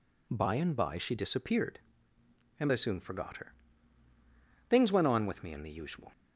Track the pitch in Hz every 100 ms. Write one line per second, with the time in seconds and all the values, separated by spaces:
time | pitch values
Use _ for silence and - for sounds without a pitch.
0 | _ _ _ 113 92 117 175 123 78 87
1 | - 120 98 135 - 226 - - _ _
2 | _ _ _ _ _ _ 151 123 120 92
3 | - 92 - - - - - _ _ _
4 | - _ - - _ _ _ 240 233 190
5 | 156 113 104 - 87 73 76 78 76 -
6 | - _ _